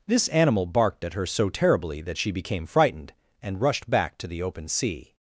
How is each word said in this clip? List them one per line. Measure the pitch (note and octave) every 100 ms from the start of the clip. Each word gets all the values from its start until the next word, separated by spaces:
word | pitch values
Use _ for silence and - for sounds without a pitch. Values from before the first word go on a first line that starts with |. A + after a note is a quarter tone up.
| -
This | A#3 -
animal | D#3+ D#3+ G#2
barked | F2+ A#2 A2 -
at | E2+
her | F2+ F2+
so | - G2+
terribly | - F3+ G#2+ D#2+ D2+
that | E2 D#2
she | G#2+
became | F2+ - E2 D#2+
frightened, | D#3 D3 D#2 D2 _ _ _
and | G#2 F#2+
rushed | C3+ B2 -
back | A#2+ D#2+ -
to | E2+
the | E2+
open | F#2 E2+ D#2
sea. | - A#2+ D2 B1 _ _